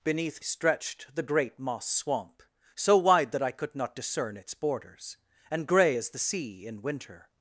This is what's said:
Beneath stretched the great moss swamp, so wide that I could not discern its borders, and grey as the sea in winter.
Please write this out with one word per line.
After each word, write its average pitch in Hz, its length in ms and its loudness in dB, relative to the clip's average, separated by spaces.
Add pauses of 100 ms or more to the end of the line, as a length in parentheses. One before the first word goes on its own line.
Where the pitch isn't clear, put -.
Beneath 160 400 -2
stretched - 720 -4
the 160 80 -2
great 139 360 0
moss 127 300 -6
swamp, 113 540 -4 (320)
so 202 220 4
wide 175 360 6
that 135 100 0
I 131 80 0
could - 240 -8
not 131 200 -4
discern 117 420 -6
its - 160 -16
borders, - 640 -6 (340)
and 160 160 -4
grey 175 300 6
as 117 160 -4
the - 80 -10
sea 107 480 -6
in 110 160 -10
winter. 127 460 -8 (120)